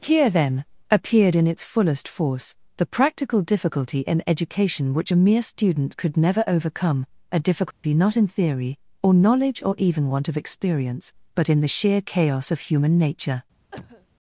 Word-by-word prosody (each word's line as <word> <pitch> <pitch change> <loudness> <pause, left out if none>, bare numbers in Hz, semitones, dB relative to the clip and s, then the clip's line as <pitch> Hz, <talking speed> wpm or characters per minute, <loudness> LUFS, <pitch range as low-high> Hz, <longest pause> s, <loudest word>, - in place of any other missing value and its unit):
Here, 300 -5 +4
then, 140 -6 0 0.2
appeared 210 -3 +4
in 165 -1 +4
its 165 0 -1
fullest 170 - 0
force, 135 -6 -3 0.2
the 175 - 0
practical 265 -5 0
difficulty 165 -8 -2
in 165 +5 -1
education 170 -4 0
which 165 +4 -1
a 180 - +2
mere 205 +6 +5
student 175 -11 -1
could 165 -4 -3
never 190 +8 +2
overcome; 165 -5 -1 0.3
a 175 - +1
difficulty 165 -2 -2
not 195 +8 +2
in 215 -4 +3
theory, 145 -8 -3 0.2
or 190 -1 +4
knowledge, 245 +8 +4
or 195 - 0
even 170 -7 0
want 140 +2 -2
of 155 - -4
experience, 145 -5 -3 0.2
but 165 -3 0
in 150 -1 +3
the 145 - +2
sheer 200 -1 +3
chaos 155 -7 -1
of 160 - -2
human 155 +1 +1
nature. 145 -5 -1
170 Hz, 165 wpm, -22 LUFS, 145-195 Hz, 0.3 s, mere